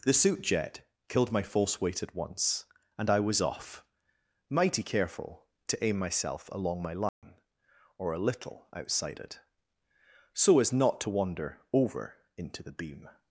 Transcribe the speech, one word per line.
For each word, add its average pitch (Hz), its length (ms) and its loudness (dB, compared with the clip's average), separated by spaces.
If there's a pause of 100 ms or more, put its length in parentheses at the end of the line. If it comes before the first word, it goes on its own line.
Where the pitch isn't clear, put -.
The 135 100 4
suit 190 280 4
jet - 400 -2 (280)
killed 123 220 2
my 104 120 2
false - 360 0
weight 87 220 0
at - 140 -10
once - 500 -4 (320)
and 104 100 0
I 104 120 6
was 104 200 0
off, - 460 -4 (640)
mighty 165 320 0
careful - 640 -4 (220)
to - 160 -2
aim 104 160 2
myself 85 520 -4
along 87 300 -2
my 82 120 -6
line 98 420 -6 (640)
or 90 120 -2
a 80 80 -4
little 107 460 -4 (100)
outside - 440 -6
it, - 200 -14 (920)
so 175 260 8
as 117 140 4
not 131 280 4
to 107 100 -4
wander 87 480 -2 (120)
over 104 440 0 (200)
into - 280 -10
the 71 80 -14
beam. 73 400 -12 (200)